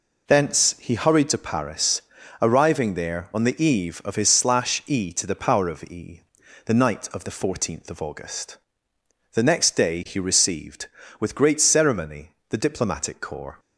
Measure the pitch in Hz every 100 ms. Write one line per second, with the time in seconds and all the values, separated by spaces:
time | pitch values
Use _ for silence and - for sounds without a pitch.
0 | _ _ _ 143 143 - - - - 113
1 | 160 156 139 - - 80 73 78 - -
2 | _ - - - 113 127 156 143 113 90
3 | 85 85 87 107 117 - 160 113 87 -
4 | - 107 104 - 127 123 120 - - 135
5 | 90 - 95 95 - 113 90 76 - 87
6 | 87 87 _ _ _ - - 113 127 98
7 | - 98 - - 101 90 - 80 - 85
8 | 78 71 - - - - _ _ _ _
9 | _ _ _ - 127 170 - - 92 85
10 | - 98 92 - - 78 73 - - -
11 | - - 107 - 147 147 - 156 156 104
12 | 76 73 73 _ _ 113 151 - 110 82
13 | - - - 71 67 - _